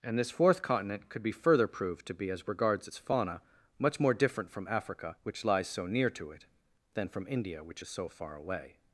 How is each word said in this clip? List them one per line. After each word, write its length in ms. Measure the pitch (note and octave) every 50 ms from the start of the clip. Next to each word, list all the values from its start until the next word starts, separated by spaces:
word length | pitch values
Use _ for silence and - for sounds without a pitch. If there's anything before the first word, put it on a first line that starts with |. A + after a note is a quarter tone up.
| -
And 140 | A#2+ A2+
this 140 | A#2+ A#2+ -
fourth 300 | - - E3 F#3 F3 F3+
continent 480 | - - B2+ G#2+ G2 G2+ G2+ G2+ - -
could 120 | - A2+
be 100 | G#2 A2+
further 360 | A2 - - E3 D#3+ B2+ A2+
proved 380 | G2 - - G#2 F2+ E2+ - -
to 60 | - F#2
be, 160 | F2 G2+ F#2
as 180 | F#2 F2+ -
regards 400 | - G2 F2 A#2 A2 G#2 G2 -
its 120 | - -
fauna, 440 | - - - C3+ B2+ G#2 F#2 E2+ E2+ _ _ _ _ _ _ _ _
much 200 | C3 D3+ - -
more 140 | D3 C3+ A#2+
different 380 | G2+ C#3 C3 - - F#2+ -
from 160 | - G#2 F#2+
Africa, 500 | F#2 A2+ A2 - - F#2+ - - E2 E2 _ _
which 220 | A2 - - -
lies 220 | A2 G2 F#2+ F#2
so 200 | - - G#2 F2+
near 220 | F2+ G#2+ B2+ C3 A#2
to 200 | - - E2+ D2+
it, 140 | D#2+ E2 - _ _ _ _ _ _ _ _ _ _
than 160 | A2+ G2 F2+
from 180 | - G2+ F#2+
India 360 | G2 C#3 B2 G#2+ F#2+ E2 D2+ D#2
which 200 | E2 E2+ -
is 80 | E2+ -
so 200 | - - F#2 E2
far 260 | - - E2+ D2+ D2+
away. 440 | D2+ D2+ F2+ F#2+ E2 C2+ - - _ _ _